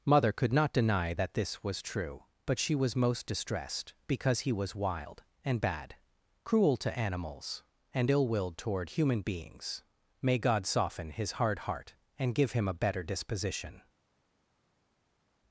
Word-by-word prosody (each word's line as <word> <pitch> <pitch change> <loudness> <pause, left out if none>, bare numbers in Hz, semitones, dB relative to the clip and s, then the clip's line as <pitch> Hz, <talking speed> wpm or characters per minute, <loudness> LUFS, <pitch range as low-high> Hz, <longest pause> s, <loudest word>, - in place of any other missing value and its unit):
Mother 145 -6 +7
could 120 +3 +1
not 150 +2 +4
deny 100 -9 +3
that - - -2
this - - -2
was - - -2
true; - - -5 0.2
but - - +2
she - - +2
was 135 -5 +2
most 120 -1 +2
distressed - - -3
because 130 -3 +2
he 135 - 0
was 100 -4 -2
wild 95 -7 -4 0.2
and 125 -5 +1
bad, 75 -7 -2 0.5
cruel 205 - +5
to 125 - -3
animals, 90 -9 -4 0.3
and 125 0 +2
ill 140 -1 +5
willed 95 -7 -1
toward 95 -6 -3
human 135 -9 +2
beings. 85 -5 -6 0.4
"May 125 -1 +3
God 110 -5 +3
soften 80 -3 0
his 75 - -3
hard - - 0
heart - - -5 0.2
and 125 -2 0
give 135 +2 +3
him 115 -5 +2
a 90 -3 -3
better 95 -3 +1
disposition!" - - -4
115 Hz, 155 wpm, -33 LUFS, 90-130 Hz, 0.5 s, Mother